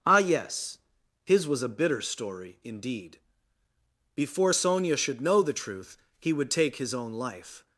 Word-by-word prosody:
Ah, - - +9
yes, 185 -5 0 0.4
his 190 -3 +4
was 145 -3 0
a 125 - -2
bitter 110 - 0
story 90 -2 -7
indeed. 115 0 -9 1.0
Before 180 +6 +2
Sonia 180 -3 +3
should 135 -3 0
know 200 +6 +5
the 145 - -1
truth 95 -6 -9 0.2
he 165 - 0
would 145 -4 -2
take 160 -6 +2
his 130 -2 -4
own 120 -2 -6
life. 125 +2 -9
140 Hz, 155 wpm, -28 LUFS, 115-175 Hz, 1.0 s, Ah